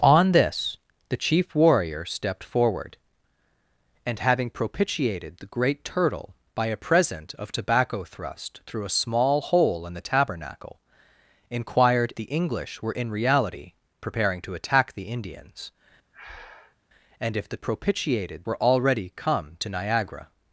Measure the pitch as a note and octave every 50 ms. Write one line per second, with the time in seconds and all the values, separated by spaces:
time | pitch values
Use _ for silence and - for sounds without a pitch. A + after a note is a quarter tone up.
0 | - C3 D3 E3 F#3 F#3+ F3 E3 A2 D#2 - - - - - _ _ _ _ _
1 | _ _ B2 - - - D3+ E3+ F3 _ - D3+ D#3 E3 C#3+ G#2+ F2 D#2+ D2+ D#2
2 | E2+ - - - - G2 - _ - - - B2 A#2+ A#2 F#2+ D#2 C#2+ D#2+ - _
3 | _ _ _ _ _ _ _ _ _ _ _ _ _ _ _ _ _ _ _ _
4 | _ A#2+ A#2 G#2+ - B2+ B2+ A#2+ B2 A#2 _ - A2+ G#2+ - - - - - -
5 | C#3+ A2+ G2 F2 D#2 D#2 F2+ - - - - A#2+ B2 C3 D3 - _ - - F3+
6 | F3+ D3 G2+ D2 - - - _ _ _ _ - A2 A2+ A2 - - - E3 F3
7 | F3+ - F#2 D#2 D#2 - - - G#2 - - A#2 G2+ - A#2 B2 C3 - - G2+
8 | F2+ - - - F2 C#2 - - - - - - _ - - A2+ G2+ F#2+ - -
9 | - A#2 A2+ A#2+ B2 C3+ C#3+ D3 - - - F3+ E3 A#2 F2+ E2 E2+ E2+ F2 F2
10 | - - - C3+ C#3+ - F#2 E2+ D2+ C2 - _ - - - _ _ _ _ _
11 | _ _ _ _ _ _ _ _ _ _ A#2+ A#2+ A#2 - - C3 B2+ B2 B2 B2
12 | A#2+ A#2+ - - A2 - C#3 D#3+ F3 D#3+ B2 F2 C#2+ - - - - A2+ - -
13 | A#2+ A2+ G#2+ G#2 A2+ B2+ C#3 C#3+ A2+ F#2 F2 - - - _ _ _ _ _ _
14 | - - - A#2 G#2+ G2 F2+ F2 - - F#2 E2+ - - C3+ C3+ B2+ - - G#2
15 | F2+ F#2+ A#2+ B2 G2+ F2+ - F2 D#2 - _ - - - _ _ _ _ _ _
16 | _ _ _ - - - - - - - - - - _ _ _ _ _ _ _
17 | _ _ _ _ A2 A2+ G#2+ G#2 - - - - - - A2+ - - G3+ G3 -
18 | - D3+ B2+ G#2+ F#2+ E2+ D#2+ D#2 - A2+ G#2+ - - B2 C3 B2+ B2 C3+ C3 A2+
19 | F#2 F#2 _ - - D#3+ D3 G#2+ D#2 D2+ D#2+ - - G#2+ F#2+ F2+ F#2+ G#2 A2+ A#2
20 | G#2 - D#2+ C#2+ D2 _ _ _ _ _